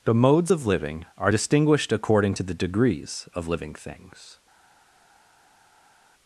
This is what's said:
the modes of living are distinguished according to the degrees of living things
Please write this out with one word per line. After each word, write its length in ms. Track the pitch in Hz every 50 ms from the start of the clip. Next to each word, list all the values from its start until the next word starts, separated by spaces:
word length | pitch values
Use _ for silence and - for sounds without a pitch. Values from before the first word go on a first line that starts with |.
| _
the 120 | 123 117
modes 360 | 117 123 135 147 165 175 170
of 160 | 190 156 131
living 420 | 104 95 78 76 73 78 78 80 - _
are 160 | - 92 98
distinguished 600 | 107 107 - - 151 147 151 147 151 139 - -
according 440 | 113 104 - - 110 104 101 101 95
to 80 | -
the 120 | 95 90 85
degrees 760 | - 95 87 90 104 127 123 90 69 65 - - - - -
of 140 | _ 87 82
living 280 | 82 85 80 78 76 73
things 680 | - - - 71 - - 71 - - - - - _ _ _ _ _ _ _ _ _ _ _ _ _ _ _ _ _ _ _ _ _ _ _ _ _ _ _ _ _ _ _ _ _ _ _ _ _ _